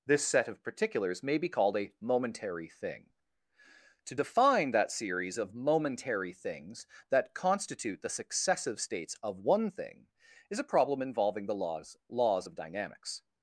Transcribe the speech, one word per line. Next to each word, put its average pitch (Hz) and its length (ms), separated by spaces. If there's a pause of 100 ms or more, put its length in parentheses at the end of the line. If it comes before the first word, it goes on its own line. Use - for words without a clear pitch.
This 143 200
set 127 220
of 110 160
particulars 107 580
may 139 160
be 165 120
called 104 280
a 101 240
"momentary 110 680
thing." - 440 (920)
To 131 100
define 185 580
that 110 220
series 92 440
of 101 160
"momentary 127 800
things" 85 560 (220)
that 131 260
constitute 180 640
the 107 80
successive - 720
states - 420
of 98 200
one 196 280
thing - 420 (420)
is 208 80
a - 140
problem 139 280
involving 104 460
the 104 80
laws 82 420 (120)
laws 107 380
of 85 120
dynamics. 85 680 (220)